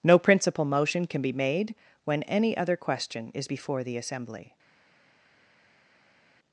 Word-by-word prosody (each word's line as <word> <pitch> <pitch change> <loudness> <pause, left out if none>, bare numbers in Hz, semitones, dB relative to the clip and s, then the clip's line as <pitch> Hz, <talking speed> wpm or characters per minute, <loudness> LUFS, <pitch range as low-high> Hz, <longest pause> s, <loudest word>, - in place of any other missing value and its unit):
No 175 +3 +10
Principal 180 -3 +4
Motion 145 +5 +1
can 155 -4 -4
be 130 -1 -1
made 165 - -1 0.3
when 150 0 0
any 220 +6 +1
other 175 0 +1
question 115 -7 -5
is 140 -1 -5
before 135 -1 -5
the 125 -1 -6
assembly. 120 -2 -9
145 Hz, 130 wpm, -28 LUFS, 130-175 Hz, 0.3 s, No